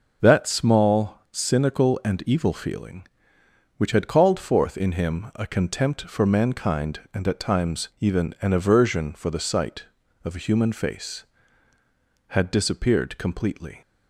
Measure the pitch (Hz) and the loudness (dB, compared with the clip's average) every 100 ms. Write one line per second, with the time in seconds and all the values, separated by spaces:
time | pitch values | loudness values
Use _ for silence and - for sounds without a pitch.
0 | _ _ 110 147 - - 120 110 104 107 | _ _ 6 6 2 0 4 6 6 2
1 | 107 - _ - - 127 139 - 127 127 | -2 -10 _ -8 0 2 2 2 0 2
2 | 107 92 - 135 98 - - - 55 92 | -2 -4 0 0 0 -2 -6 -8 -12 -16
3 | - _ _ _ _ _ _ _ 104 107 | -20 _ _ _ _ _ _ _ 0 0
4 | - 151 185 190 - 113 71 - 95 87 | 2 4 4 2 0 0 0 -2 -2 -2
5 | 85 82 110 - 107 - 87 - 135 151 | -2 -4 -8 -10 -6 -2 -2 -2 -2 -4
6 | - - 101 101 120 123 - 78 76 76 | -10 0 2 4 0 -2 -2 -2 -4 -8
7 | - 101 95 - - 95 85 78 - _ | -10 -6 -4 -4 -2 0 0 -4 -10 _
8 | 107 92 82 - 101 92 95 113 120 87 | 0 0 -2 -4 0 0 4 4 4 0
9 | 76 78 87 78 - 98 67 - - _ | -6 -6 -6 -6 -4 -4 -4 -8 -20 _
10 | _ _ - 90 - 110 113 107 69 52 | _ _ -10 -8 -2 0 0 -2 -6 -6
11 | - - _ _ _ _ _ _ _ _ | -14 -14 _ _ _ _ _ _ _ _
12 | _ _ _ 95 90 107 - - 123 104 | _ _ _ -2 0 -2 -2 -2 0 0
13 | 64 - 92 - 110 - 82 - _ _ | -2 -6 -6 -4 -6 -6 -16 -18 _ _